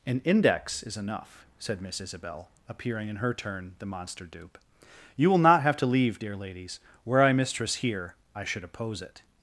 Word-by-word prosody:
"An 130 -1 -2
index 210 +6 +3
is 110 -3 -9
enough," 105 +1 -9
said 105 -5 -6
Miss 95 0 -7
Isabel, 95 - -12 0.2
appearing 110 -3 -6
in 105 - -8
her 120 +3 -2
turn 95 -5 -9
the 100 - -12
monster 90 -1 -10
dupe. 80 - -19 0.6
"You 150 +6 +5
will 190 -1 +6
not 165 -1 +8
have 145 0 +3
to 140 - +1
leave, 125 -5 +2
dear 105 -3 -8
ladies. 90 -2 -11 0.3
Were 130 +3 +4
I 135 -1 +8
mistress 130 -3 0
here 100 -8 -4 0.2
I - - -8
should - - -4
oppose 110 -4 -8
it." - - -16
110 Hz, 190 wpm, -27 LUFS, 95-130 Hz, 0.6 s, not